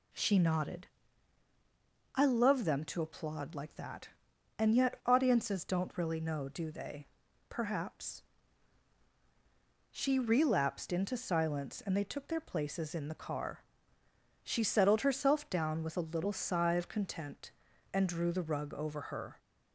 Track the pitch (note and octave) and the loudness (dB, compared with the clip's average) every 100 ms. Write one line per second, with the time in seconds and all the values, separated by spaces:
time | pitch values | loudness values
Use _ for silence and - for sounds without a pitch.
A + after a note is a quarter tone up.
0 | _ - - G3 E3+ D#3+ D3+ - - _ | _ -6 2 4 4 2 -2 -6 -12 _
1 | _ _ _ _ _ _ _ _ _ _ | _ _ _ _ _ _ _ _ _ _
2 | _ - C#4+ A#3 B3 C4+ F3+ C#3+ D#3 F3 | _ 2 4 6 4 4 2 0 -2 -4
3 | D#3+ - D#3 D#3 D3 D#3+ D3+ - C3+ - | -4 -4 -6 -4 -6 -8 -8 -10 -10 -10
4 | - _ _ _ _ - A3 A#3 B3+ - | -14 _ _ _ _ 0 4 4 4 0
5 | - B3 B3+ A#3+ - F#3+ - F3+ G#3 - | 4 4 6 4 2 -6 0 -2 0 -2
6 | E3 D#3+ D#3+ D#3 C#3 C#3 D#3+ D3+ C#3 D3 | -2 -2 -2 -2 -4 -4 -6 -6 -8 -8
7 | - _ _ _ _ - G#3 G3 F3+ _ | -12 _ _ _ _ -4 -2 -2 -4 _
8 | - - _ _ _ _ _ _ _ _ | -12 -12 _ _ _ _ _ _ _ _
9 | _ _ _ _ _ _ _ _ _ - | _ _ _ _ _ _ _ _ _ -4
10 | - C4 A#3 A#3 D#4 F3 C#3 - - F3+ | 0 2 4 4 6 4 2 0 -2 -2
11 | G3 B3 - E3 D#3+ C#3+ C#3 - - F#3+ | 0 -4 0 2 2 0 -4 -6 -2 0
12 | G3+ C#4+ - E4 - E3 D3 - D#3 E3 | 0 -6 -4 -6 -2 -4 -2 -4 -4 -4
13 | C#3+ D#3+ - C#3 - - _ _ _ _ | -6 -8 -6 -4 -4 -8 _ _ _ _
14 | _ _ _ _ - - A3 A#3 F#3+ G#3+ | _ _ _ _ -6 -2 0 4 4 4
15 | C#4 C4 C#4 D4 - F3 D#3 D#3+ D#3+ F3+ | 2 2 2 0 0 -2 -2 -2 -4 -4
16 | E3 E3 F#3+ G3+ - F3 E3+ F3 F3 G#3 | -2 -2 -2 -4 -2 0 2 0 -2 -4
17 | G3 - D3 - - _ _ _ _ G3 | -4 -6 -8 -12 -18 _ _ _ _ 0
18 | F#3 E3+ E3+ F3 D#3+ D3 D3 - D3+ D3 | 0 0 0 -2 -2 -2 -2 -6 -4 -6
19 | - A#2+ G#2+ - _ _ _ | -6 -6 -6 -12 _ _ _